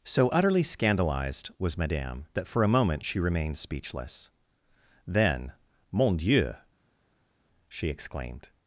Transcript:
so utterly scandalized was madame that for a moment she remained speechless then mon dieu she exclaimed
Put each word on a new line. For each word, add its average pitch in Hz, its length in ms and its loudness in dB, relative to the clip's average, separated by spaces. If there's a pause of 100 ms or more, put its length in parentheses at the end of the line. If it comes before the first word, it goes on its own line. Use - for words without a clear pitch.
so 131 260 2
utterly 185 360 2
scandalized 78 920 0
was 87 200 -2
madame 73 560 -4
that 90 140 -4
for 117 160 2
a 104 40 4
moment 104 380 2
she - 160 -4
remained 82 380 0
speechless - 720 -8 (760)
then 73 460 0 (380)
mon 98 260 4
dieu 85 360 2 (1160)
she - 200 -4
exclaimed 65 600 -8 (180)